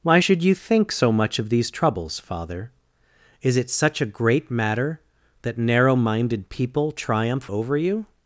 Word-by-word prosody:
'Why 165 +1 +6
should 180 -1 +4
you 190 +1 +5
think 215 +1 +1
so 125 -2 +3
much 110 +2 0
of 110 -3 -4
these 120 0 +1
troubles, 80 -8 -2
father? 90 +6 -10 0.7
Is 130 -1 +1
it 125 0 0
such 150 +4 +2
a - - +2
great 115 +6 0
matter 120 +6 -2 0.4
that 120 -1 -5
narrow 120 +3 +4
minded 115 -3 -1
people 145 +4 -3
triumph 120 -2 -3
over 115 +9 -2
you? 200 +6 -2
120 Hz, 165 wpm, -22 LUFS, 110-150 Hz, 0.7 s, Why